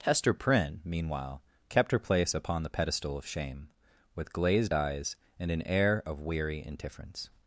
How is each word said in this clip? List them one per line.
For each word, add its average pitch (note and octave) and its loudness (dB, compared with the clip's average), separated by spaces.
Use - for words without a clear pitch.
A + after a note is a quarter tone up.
Hester C3+ 4
Prynne, F2+ 2
meanwhile, D2+ -2
kept - 4
her A#2+ 4
place F2+ 2
upon E2 -2
the D#2 -4
pedestal D2+ -2
of C#2 -10
shame, C#2 -8
with E2 -6
glazed F2+ 2
eyes, D2 -2
and F2 -2
an E2 0
air G2+ 2
of D2 -6
weary D#2 -2
indifference. - -12